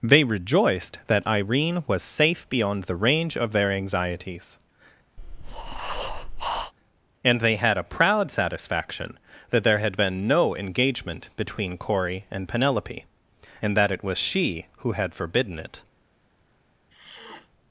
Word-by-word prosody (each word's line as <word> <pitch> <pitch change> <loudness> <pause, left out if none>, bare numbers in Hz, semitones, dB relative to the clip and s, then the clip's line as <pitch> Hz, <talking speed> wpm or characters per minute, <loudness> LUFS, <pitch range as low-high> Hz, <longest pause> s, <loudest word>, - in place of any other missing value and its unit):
They 140 +6 +9
rejoiced 105 -8 +1
that 105 -3 +2
Irene 130 - +1
was - - 0
safe 160 +3 +3
beyond 100 -6 -1
the 90 - -4
range 145 - +2
of 120 -2 -1
their 100 -2 +2
anxieties, 90 -2 -4 2.6
and 120 -2 +4
they 115 -1 +4
had 105 -1 +3
a - - -3
proud 205 0 +3
satisfaction - - -3 0.3
that - - +2
there 105 -1 +5
had 105 -3 -2
been 95 0 0
no - - +3
engagement 100 -2 -2
between 90 -3 -5
Corey 95 -1 -3
and 95 -2 -7
Penelope, 120 +1 -1 0.6
and 105 -2 -1
that 100 -1 +5
it 95 - -4
was 95 -2 -3
she 90 - +1
who - - -3
had - - -3
forbidden 90 -1 -2
it. - - -15
105 Hz, 125 wpm, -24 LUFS, 95-120 Hz, 2.6 s, They